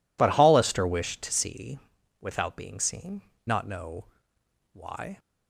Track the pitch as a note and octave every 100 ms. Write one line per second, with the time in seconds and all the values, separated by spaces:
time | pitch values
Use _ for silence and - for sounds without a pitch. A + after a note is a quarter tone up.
0 | _ - A#2+ - D3+ D3 - - F2+ F2
1 | - - - - F2+ - A#2 C#3 _ _
2 | _ _ G2 - F2+ - F#2+ G2+ - A2
3 | F3+ G3+ _ _ - A2 G2+ F#2 E2 E2+
4 | - _ _ _ _ _ _ - - -
5 | A2+ G3 _ _